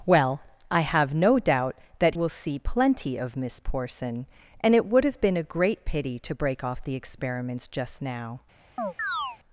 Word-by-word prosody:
Well, 145 -6 +6 0.3
I 170 -1 +5
have 150 -2 +3
no 200 +11 +6
doubt 130 - +2 0.2
that 170 -1 +5
will 170 -1 -1
see 150 -2 -6
plenty 250 - +1
of 125 -1 -6
Miss 130 -2 -5
Porson, 125 -1 -6 0.3
and 225 +1 +6
it 230 - +5
would 255 +6 +5
have 285 -3 0
been 195 -4 +3
a 165 - -1
great 180 +7 0
pity 135 -6 -4
to 155 - -7
break 135 -1 -2
off 125 0 -5
the 140 - -5
experiments 125 -1 -6
just 130 -3 -5
now." 120 -2 -7
140 Hz, 170 wpm, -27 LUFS, 125-175 Hz, 0.3 s, Well